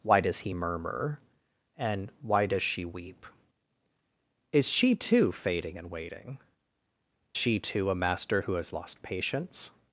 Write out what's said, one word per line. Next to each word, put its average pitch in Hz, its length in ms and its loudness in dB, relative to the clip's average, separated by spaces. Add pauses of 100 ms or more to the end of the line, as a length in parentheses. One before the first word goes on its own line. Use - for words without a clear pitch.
Why 107 160 8
does 92 200 2
he 98 140 -6
murmur? 87 680 -4 (560)
and, 107 340 -4 (100)
Why 104 260 2
does 98 160 0
she - 220 -4
weep? 87 400 -12 (1300)
Is 143 200 4
she, 254 240 4
too, 214 360 4
fading 87 460 -4
and 87 140 -12
waiting? 85 480 -10 (960)
She, 113 240 2
too, 98 300 0
a 95 40 0
master 90 480 0
who 98 120 -4
has 85 180 -4
lost - 300 -8
patience?" - 680 -6 (220)